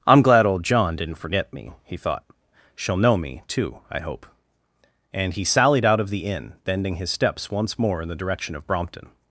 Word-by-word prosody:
"I'm 140 Hz, +1 st, +10 dB
glad 120 Hz, -4 st, +8 dB
old 95 Hz, -3 st, +1 dB
John 95 Hz, -4 st, +2 dB
didn't 80 Hz, 0 st, -6 dB
forget -, -, -3 dB
me," -, -, -13 dB
he -, -, -10 dB
thought. -, -, -5 dB, 0.5 s
"She'll 90 Hz, -, -3 dB
know 115 Hz, +2 st, +5 dB
me, 70 Hz, -7 st, -9 dB
too, -, -, -4 dB
I -, -, -5 dB
hope." -, -, -10 dB, 0.9 s
And 95 Hz, -1 st, -2 dB
he 100 Hz, -, -5 dB
sallied 135 Hz, +7 st, +5 dB
out 110 Hz, 0 st, +5 dB
of 105 Hz, -3 st, -3 dB
the 100 Hz, -1 st, -5 dB
inn, 100 Hz, -1 st, -6 dB
bending 95 Hz, -1 st, -2 dB
his 85 Hz, 0 st, -4 dB
steps 70 Hz, -, -1 dB
once 105 Hz, +1 st, -3 dB
more 100 Hz, -8 st, -1 dB
in 80 Hz, -, -8 dB
the 85 Hz, -, -7 dB
direction 95 Hz, -1 st, -5 dB
of 75 Hz, -, -12 dB
Brompton. 85 Hz, -2 st, -5 dB
95 Hz, 205 wpm, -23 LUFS, 85-110 Hz, 0.9 s, I'm